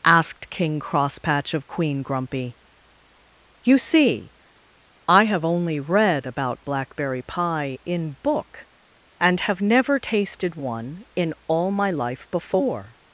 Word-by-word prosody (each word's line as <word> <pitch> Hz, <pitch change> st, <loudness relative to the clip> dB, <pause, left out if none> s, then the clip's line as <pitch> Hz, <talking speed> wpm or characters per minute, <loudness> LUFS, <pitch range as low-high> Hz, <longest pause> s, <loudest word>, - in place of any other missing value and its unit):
asked 165 Hz, -1 st, +5 dB
King 155 Hz, -4 st, -2 dB
Crosspatch 145 Hz, +1 st, 0 dB
of 155 Hz, -4 st, -3 dB
Queen 150 Hz, -5 st, -2 dB
Grumpy. 130 Hz, -2 st, -5 dB, 1.1 s
"You 260 Hz, +3 st, +7 dB
see, 305 Hz, +3 st, +3 dB, 0.8 s
I 190 Hz, +5 st, +9 dB
have 195 Hz, -6 st, 0 dB
only 165 Hz, -2 st, 0 dB
read 175 Hz, -1 st, +2 dB
about 130 Hz, -1 st, -4 dB
blackberry 135 Hz, -1 st, -4 dB
pie 150 Hz, -4 st, -3 dB
in 165 Hz, -5 st, -4 dB
book 300 Hz, +1 st, -3 dB, 0.5 s
and 180 Hz, 0 st, +4 dB
have 205 Hz, -2 st, -1 dB
never 260 Hz, +6 st, +4 dB
tasted 200 Hz, -7 st, -2 dB
one 135 Hz, -, -8 dB
in 170 Hz, -3 st, -1 dB
all 165 Hz, +4 st, +1 dB
my 200 Hz, 0 st, +1 dB
life 130 Hz, -7 st, -5 dB
before." 175 Hz, -, -2 dB
165 Hz, 125 wpm, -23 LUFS, 140-190 Hz, 1.1 s, I